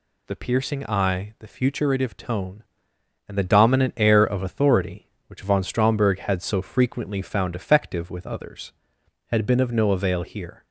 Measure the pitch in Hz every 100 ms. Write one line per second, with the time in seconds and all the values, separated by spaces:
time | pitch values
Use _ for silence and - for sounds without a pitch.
0 | _ _ _ 98 - 123 - 139 123 104
1 | 95 92 104 - 107 - 131 - 147 131
2 | 127 - - 110 92 101 _ _ _ _
3 | _ _ - 98 92 104 117 131 131 -
4 | 107 107 107 98 92 - 143 110 87 101
5 | _ _ _ - 92 98 95 - 110 107
6 | 104 92 - 92 - 98 - - 127 -
7 | 110 98 92 101 92 85 - 151 - 85
8 | 85 90 - - - - - _ _ _
9 | _ _ _ 117 107 127 127 117 107 95
10 | 95 90 87 107 87 - _